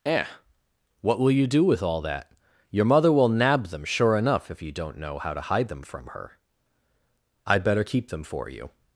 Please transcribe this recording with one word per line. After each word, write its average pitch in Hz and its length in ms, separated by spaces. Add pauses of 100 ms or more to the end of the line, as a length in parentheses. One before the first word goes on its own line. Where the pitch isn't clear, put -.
"Eh! 147 200 (760)
what 107 180
will 131 120
you 135 160
do 143 160
with 147 200
all 82 180
that? 73 300 (380)
Your 104 160
mother 151 260
will 135 180
nab 120 380
them, 78 160
sure 113 320
enough, 113 340
if - 120
you 78 100
don't 80 260
know 73 220
how 80 140
to 73 80
hide 107 260
them 69 140
from - 260
her. - 300 (1080)
I'd 101 180
better 104 200
keep 123 260
them 80 140
for 67 260
you. 64 200 (260)